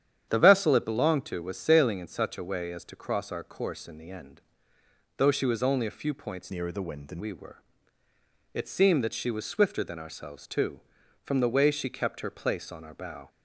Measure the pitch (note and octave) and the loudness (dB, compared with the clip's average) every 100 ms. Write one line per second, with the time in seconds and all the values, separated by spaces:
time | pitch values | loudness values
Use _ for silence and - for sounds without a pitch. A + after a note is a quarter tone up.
0 | _ _ _ A2+ E3+ F#3+ D#3+ B2+ - A2+ | _ _ _ 6 8 8 6 2 2 2
1 | D3+ D3+ - F2+ E2+ F#2+ - D#3+ B2+ F#2+ | 2 2 -2 -6 -6 -4 4 4 4 -2
2 | F2 - A2 - F2+ F#2 F2 F2 - G2 | -6 -4 -4 -4 -6 -4 -4 -8 -12 -14
3 | - G#2+ - F2 - - A#2+ E2+ - D#2 | -4 -4 -4 -10 -10 -8 -8 -8 -12 -14
4 | E2 F#2+ C#2 D2 _ _ _ _ _ _ | -12 -12 -14 -20 _ _ _ _ _ _
5 | _ - C#3+ C3+ C3 A2+ C3 C3+ A2 - | _ 2 2 4 0 2 2 2 -2 -4
6 | D3+ C#3 - F#2 - F2+ F2 F2 E2+ D2 | -6 -4 -6 -8 -6 -4 -2 -2 -6 -8
7 | C#2+ E2+ G#2+ E2+ D#2 - _ _ _ _ | -8 -8 -8 -8 -14 -18 _ _ _ _
8 | _ _ _ _ _ A#2 - - G3 D#3+ | _ _ _ _ _ -8 -6 4 6 6
9 | A2+ - B2 A2 - - G#3 - F2+ E2+ | 2 -2 -2 -2 -4 2 2 2 -4 -6
10 | D#2+ - D2+ D2 - - A2 C#2 _ _ | -10 -10 -12 -12 -6 -2 -2 -4 _ _
11 | _ _ - C3+ B2 B2+ D3 C#3+ B2+ - | _ _ -2 0 2 4 2 0 -8 -4
12 | A#2+ - G#2 - B2+ F#2+ - E2 D#2+ D#2 | -4 -4 -10 -4 -4 -4 -8 -12 -14 -10
13 | F2+ D#2+ D2 _ | -10 -10 -14 _